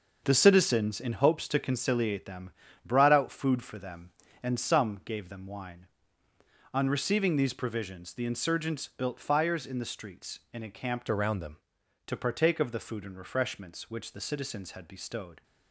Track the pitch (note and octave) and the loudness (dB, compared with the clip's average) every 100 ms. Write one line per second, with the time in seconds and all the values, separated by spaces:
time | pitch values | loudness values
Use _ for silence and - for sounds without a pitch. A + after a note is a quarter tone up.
0 | _ _ - C#3 G3+ F#3+ - A#2 G#2+ G#2+ | _ _ 2 8 8 8 4 2 0 -2
1 | B2+ G#2+ C#3+ D#3+ - D3 - B2+ - A#2+ | -6 4 4 4 -2 -2 0 -2 0 0
2 | A2 G2+ - F#2 F#2 _ - - - B2+ | 0 -2 -6 -10 -12 _ -20 -20 0 6
3 | C#3+ D3 B2+ - C3+ B2+ - G#2 F#2 E2+ | 8 8 4 -2 2 2 -2 -12 -10 -12
4 | F2 _ _ - B2+ B2 - D#3+ A2+ G2 | -16 _ _ -8 -2 -2 4 4 4 -2
5 | - G#2+ F#2 F#2+ F#2+ G2+ F#2 F2 F2+ _ | -6 -8 -6 -12 -10 -8 -10 -14 -20 _
6 | _ _ _ _ _ _ - C3+ C3+ C#3 | _ _ _ _ _ _ -4 0 2 0
7 | - G#3 F#3+ D3 C3+ - B2 A2+ F#2+ F#2 | 2 2 4 4 2 0 -2 -2 -4 -8
8 | F2 - A#2+ A#2+ - E3 D#3 D3+ - - | -12 -4 -2 -2 0 0 0 -6 -8 -4
9 | B2+ - - D3 E3+ E3 A#2 B2+ A#2 - | -4 -4 0 2 2 -2 -4 -6 -6 -8
10 | G#2+ F2 - - _ A#2 A2 - B2+ A#2+ | -12 -14 -14 -16 _ -10 -10 -6 -4 -4
11 | - G#2 G#2 G2+ D#2+ D2+ _ _ _ _ | -2 0 2 0 -4 -12 _ _ _ _
12 | - A#2+ B2 - E3 E3 C3 A2 - A2 | -8 -4 -2 2 2 2 -2 -4 -6 -8
13 | G2 F#2 F2+ C3 B2 - F2+ - - A2+ | -8 -12 -6 -2 -2 -4 -12 -14 -10 -10
14 | - G2+ - D3 C3+ G#2+ F#2 F#2 E2+ G2 | -8 -12 -6 -6 -6 -8 -10 -12 -14 -14
15 | - A#2 F2+ E2 _ _ _ | -8 -8 -8 -16 _ _ _